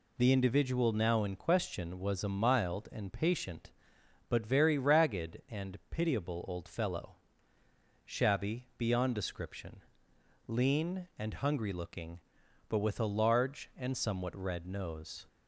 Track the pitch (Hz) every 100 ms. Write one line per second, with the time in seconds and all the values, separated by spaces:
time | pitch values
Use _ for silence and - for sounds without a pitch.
0 | _ - 123 131 123 135 131 127 120 107
1 | 113 117 101 95 - 180 - - 85 90
2 | 98 98 101 98 113 127 90 92 - 117
3 | 98 - 165 175 - 82 - _ _ _
4 | _ _ _ 120 107 135 156 147 131 151
5 | 160 98 82 - _ 107 98 92 _ -
6 | 165 117 87 87 90 90 85 - 104 90
7 | - - _ _ _ _ _ _ _ _
8 | - - 117 98 101 117 - _ 117 120
9 | 131 107 - - 85 - 95 95 - _
10 | _ _ _ _ - 113 131 147 165 185
11 | 180 - 107 - 143 147 107 90 85 -
12 | 82 82 _ _ _ _ _ 107 107 -
13 | 107 104 110 120 135 139 - - 127 131
14 | - 95 90 98 92 87 85 98 90 80
15 | 78 - - _